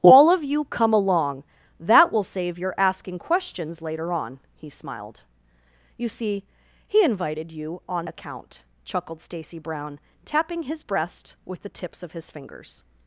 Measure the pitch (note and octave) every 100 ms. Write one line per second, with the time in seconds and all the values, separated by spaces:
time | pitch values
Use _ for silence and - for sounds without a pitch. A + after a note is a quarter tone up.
0 | F3+ C4 D#4 F4+ C#4+ D4 D4 - A3+ A3
1 | G3 F3+ C#3+ C3+ - _ _ _ E3 A#3+
2 | - G#3+ F#3+ F#3+ F3+ E3+ F#3 - F#3+ F#3+
3 | - F3 - F4+ - - D#3 E3 D#3+ D#3+
4 | E3+ E3+ A#2 C3+ _ _ D3+ - D3+ A2+
5 | G#2 - _ _ _ _ _ _ _ -
6 | A#3 - A3 G3+ _ _ _ _ _ G#4+
7 | E4 F#3+ D#3+ D#3 E3 D#3+ D3+ F3 - F3+
8 | E3+ - D#3 C3 - - _ _ - F#3
9 | - E3 - E3+ D#3 E3 D#3+ D#3 D3 C#3+
10 | _ _ - D4+ E4 E4+ C4 D#4 - F#3+
11 | F3 - - - - F3+ G3 - E3+ -
12 | E3 E3 - D3+ C3+ C#2 - - _ _